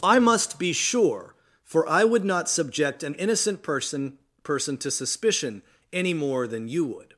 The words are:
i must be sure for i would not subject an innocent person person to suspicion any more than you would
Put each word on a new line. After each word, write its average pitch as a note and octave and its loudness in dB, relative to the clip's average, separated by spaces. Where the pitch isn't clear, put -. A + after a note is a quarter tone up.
i G#3 6
must A#3 4
be F3 -2
sure C#3 0
for D#3+ 0
i F3+ 6
would A3+ 2
not F#3 -2
subject C#3+ -2
an D3 -8
innocent G3+ -2
person C#3 -6
person C#3 -4
to C#3 -8
suspicion C3 -2
any F3+ 0
more C3+ 0
than A2+ -6
you D#3+ 0
would G2 -8